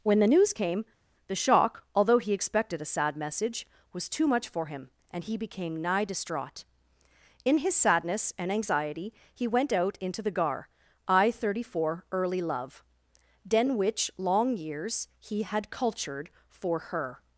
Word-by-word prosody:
When 210 -1 +5
the 210 -1 +7
news 375 - +7
came, 200 - -2 0.4
the 190 - -3
shock, 230 +3 +4
although 215 +4 +6
he 220 -3 -2
expected 200 -3 0
a 150 - -8
sad 150 0 0
message, 210 +10 -4 0.2
was 180 -1 -5
too 315 - +1
much 240 -4 +2
for 165 -4 -4
him, 140 -4 -11 0.2
and 175 -1 -7
he 220 +1 -4
became 180 -7 -6
nigh 190 +4 +1
distraught. 195 -3 -5 0.8
In 275 +5 +5
his 370 +4 +1
sadness 190 - +3
and 180 0 -3
anxiety 175 -2 -1 0.2
he 245 - -3
went 245 +5 +2
out 185 +3 +1
into 185 +3 -5
the 215 - -1
gar - - -2 0.4
I 190 +3 +6
thirty 230 -2 -4
four 160 +2 -1
Early 185 -1 -1
Love. 150 -7 -5 0.6
den 230 +6 +3
which 210 +2 +1
long 205 +7 +2
years 155 +5 -5
he 215 0 -4
had 210 0 -4
cultured 170 - -4 0.2
for 170 -3 -3
Her. - - -6
200 Hz, 160 wpm, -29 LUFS, 170-225 Hz, 0.8 s, the